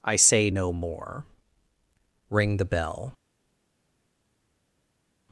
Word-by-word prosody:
I - - -2
say 105 -1 +7
no 95 -3 -3
more. 85 -1 -10 1.0
Ring 105 0 0
the 95 -1 -3
bell." 80 -3 -6
95 Hz, 80 wpm, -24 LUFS, 85-105 Hz, 1.0 s, say